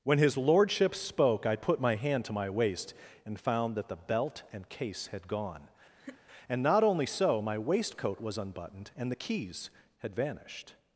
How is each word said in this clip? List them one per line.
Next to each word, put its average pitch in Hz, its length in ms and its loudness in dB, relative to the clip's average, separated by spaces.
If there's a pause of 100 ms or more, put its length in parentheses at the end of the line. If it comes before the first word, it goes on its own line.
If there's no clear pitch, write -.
When 143 140 4
his 147 180 6
lordship 160 600 4
spoke - 500 2
I 110 100 2
put 165 240 0
my 123 160 2
hand 127 300 -2
to 110 80 -6
my 101 180 -2
waist 101 440 0 (320)
and 107 140 -8
found 117 360 -2
that 104 140 -4
the 95 60 -6
belt 113 560 -4
and 95 180 -12
case - 380 -8
had 90 200 -12
gone, 104 420 -6 (760)
and 127 160 -2
not 185 200 4
only 180 220 4
so, 131 360 2
my 107 160 -2
waistcoat 123 640 -2
was 110 160 -4
unbuttoned 95 580 -10
and 123 160 -4
the 123 40 -4
keys 123 580 -8 (280)
had 101 160 -8
vanished. - 600 -6 (200)